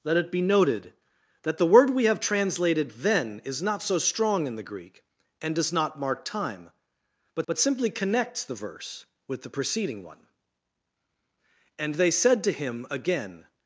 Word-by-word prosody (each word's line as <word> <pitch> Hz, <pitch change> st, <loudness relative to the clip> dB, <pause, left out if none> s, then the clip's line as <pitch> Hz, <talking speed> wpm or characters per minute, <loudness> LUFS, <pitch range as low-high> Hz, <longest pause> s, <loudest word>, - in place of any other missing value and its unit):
Let 160 Hz, +2 st, +1 dB
it 175 Hz, 0 st, 0 dB
be 180 Hz, -, -1 dB
noted, 185 Hz, -, +2 dB, 0.5 s
that 160 Hz, 0 st, -3 dB
the 175 Hz, -, +3 dB
word 250 Hz, +11 st, +9 dB
we 260 Hz, -3 st, +1 dB
have 220 Hz, 0 st, +3 dB
translated" 175 Hz, -7 st, 0 dB
then 130 Hz, -, -1 dB
is 135 Hz, +3 st, -5 dB
not 205 Hz, +1 st, -2 dB
so 200 Hz, -3 st, 0 dB
strong 200 Hz, -3 st, +1 dB
in 120 Hz, -, -7 dB
the 110 Hz, -, -9 dB
Greek, 95 Hz, -3 st, -14 dB, 0.4 s
and 160 Hz, 0 st, -3 dB
does 165 Hz, -1 st, 0 dB
not 155 Hz, -3 st, -1 dB
mark 135 Hz, -1 st, -4 dB
time, 105 Hz, -, -6 dB, 0.6 s
but 160 Hz, -, -4 dB
but 165 Hz, -, -4 dB
simply 265 Hz, -5 st, +2 dB
connects 235 Hz, +4 st, -2 dB
the 130 Hz, -, -8 dB
verse 105 Hz, -2 st, -11 dB, 0.2 s
with 130 Hz, -1 st, -7 dB
the -, -, -12 dB
preceding 140 Hz, -, -3 dB
one.'' 80 Hz, -2 st, -20 dB, 1.5 s
And 150 Hz, 0 st, -3 dB
they 180 Hz, 0 st, +4 dB
said 240 Hz, +7 st, +4 dB
to 200 Hz, -, +2 dB
him 125 Hz, -5 st, -6 dB
again." 130 Hz, -, -4 dB
165 Hz, 170 wpm, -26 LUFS, 135-205 Hz, 1.5 s, word